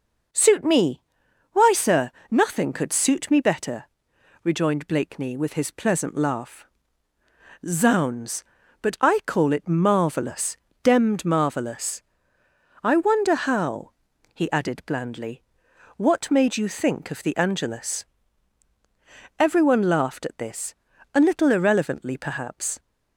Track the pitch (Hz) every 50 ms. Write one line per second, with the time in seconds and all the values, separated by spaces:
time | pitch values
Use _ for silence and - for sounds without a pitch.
0 | _ _ _ _ _ _ _ - - 453 415 - - 311 330 269 185 139 127 _
1 | _ _ _ _ _ _ _ _ _ _ _ 392 440 466 392 - - 226 180 143
2 | 123 123 _ - - _ 226 262 415 - - - 143 139 135 - 151 - - -
3 | - - 277 - - - 294 294 - 214 160 - - - 123 110 - _ _ _
4 | _ _ _ _ _ _ _ _ _ 170 160 - 170 156 151 147 147 - 165 151
5 | 135 _ - - 139 127 123 131 156 151 - 160 147 - _ - - 226 190 -
6 | - - - 139 151 143 131 117 120 - - - - _ _ _ _ _ _ _
7 | _ _ _ _ _ _ _ _ _ - - _ - 165 180 156 208 233 233 190
8 | 147 127 120 120 117 117 - - _ _ _ _ _ _ _ _ - 208 - _
9 | - 302 403 427 _ - - 190 156 143 143 143 _ - 165 165 180 202 202 196
10 | 175 156 - 139 120 123 113 - - - - _ _ _ _ _ _ 247 247 247
11 | 233 220 214 185 - 175 160 160 151 143 - 135 120 120 117 - - - - -
12 | _ _ _ _ _ _ _ _ _ _ _ _ _ _ _ - - - 285 339
13 | 330 415 440 440 403 381 339 - - 269 254 214 175 135 113 104 - _ _ _
14 | _ _ _ _ _ _ _ - 170 156 - 151 139 135 123 - _ - 151 127
15 | 123 120 117 117 117 113 120 _ _ _ _ _ _ _ _ _ - - - -
16 | 196 262 226 - - - 285 277 262 247 - 220 214 196 - - - 277 156 -
17 | - - 143 - - 156 - - 175 190 196 - 147 117 113 113 - - - -
18 | - _ _ _ _ _ _ _ _ _ _ _ _ _ _ _ _ _ _ _
19 | _ _ - - - - _ _ 302 320 - 349 311 285 254 226 202 180 170 156
20 | 135 127 - - - - _ - 117 110 - - - - - _ _ _ _ _
21 | - _ - 285 294 330 359 - 320 285 233 185 175 202 214 196 156 - 131 -
22 | - 127 131 - - 147 131 - 127 120 - _ - - - - _ _ _ _
23 | _ _ _